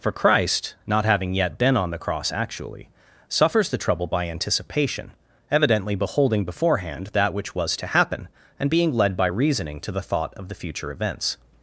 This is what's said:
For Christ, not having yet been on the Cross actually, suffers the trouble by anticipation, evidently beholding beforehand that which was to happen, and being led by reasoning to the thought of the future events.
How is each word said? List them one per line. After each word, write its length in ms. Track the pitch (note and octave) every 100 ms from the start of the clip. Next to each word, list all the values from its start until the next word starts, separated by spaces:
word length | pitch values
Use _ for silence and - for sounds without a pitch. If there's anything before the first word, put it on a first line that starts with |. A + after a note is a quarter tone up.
For 100 | A2+
Christ, 600 | - A3+ E3 F2 - - - -
not 180 | G#2+
having 300 | G#2 G2+ F#2
yet 240 | F#2+ F2+ -
been 180 | B2 A#2+
on 140 | F2+
the 80 | E2
Cross 320 | - D#2+ -
actually, 580 | F#2 A2 - A#1 G#1 - _ _ _ _
suffers 400 | - E3 A3+ G3+
the 80 | A#2+
trouble 300 | - E2+ F2
by 200 | F2+ F2
anticipation, 840 | E2 - - - D3 C#3 - - - _ _ _
evidently 420 | D3+ C#3+ A2 G2
beholding 500 | G2 G2 - C3+ G#2+
beforehand 680 | F2+ - E3+ B2 F2+ C#2+ F#2+
that 220 | G#2 G2
which 180 | F#2+ -
was 240 | F2+ E2 -
to 80 |
happen, 420 | F2+ E3+ F3 - - _ _ _
and 80 | C#3
being 260 | E3 E3+
led 200 | A#2+ G2+
by 120 | F#2
reasoning 560 | F#2 F#2+ D3+ A#2+ D#2+ D2+
to 100 | -
the 100 | F#2+
thought 320 | - E2+ D#2
of 120 | - F#2
the 80 |
future 380 | - E2+ - C#2+
events. 440 | D2 G#2+ D2 - - _ _